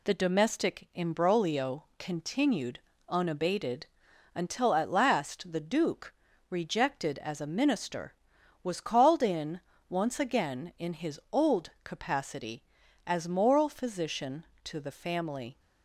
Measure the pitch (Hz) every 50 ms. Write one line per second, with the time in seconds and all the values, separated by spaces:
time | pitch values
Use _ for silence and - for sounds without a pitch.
0 | _ - 196 - 185 180 180 202 214 226 - - - 185 - - - _ _ 180
1 | 175 170 160 165 170 180 208 240 208 165 151 139 131 131 131 156 _ _ _ _
2 | - - 175 165 - - - 262 285 285 240 156 123 120 127 - _ _ _ _
3 | _ - - 180 180 170 151 147 160 180 196 208 - 135 120 156 - _ _ _
4 | _ _ _ - _ _ _ - 180 170 - - 247 226 160 156 156 95 160 190
5 | 247 277 208 151 147 - - - - 185 165 160 151 160 233 302 330 220 - _
6 | - - _ _ _ _ _ _ _ _ 185 175 170 156 - 214 247 277 - _
7 | - 156 139 - - 151 151 139 151 147 160 202 285 294 240 - - - - 113
8 | 73 - _ _ _ _ _ _ _ _ _ _ _ 185 170 - _ - 214 233
9 | 254 302 339 294 262 208 175 160 147 151 170 185 _ _ _ _ _ _ 180 180
10 | 202 247 - - 294 233 - 233 175 143 131 127 160 175 _ _ 165 175 175 156
11 | 180 160 143 - _ _ - 254 311 311 254 180 156 - _ _ _ - 180 -
12 | - - 160 139 135 - - 139 - 110 117 - _ _ _ _ _ _ _ _
13 | _ 170 175 175 160 170 180 185 202 240 269 294 302 285 - - 262 240 208 180
14 | 165 151 - - 156 131 131 156 - _ _ _ _ - - 156 143 143 - -
15 | - 175 170 170 170 160 143 135 123 117 135 _ _ _ _ _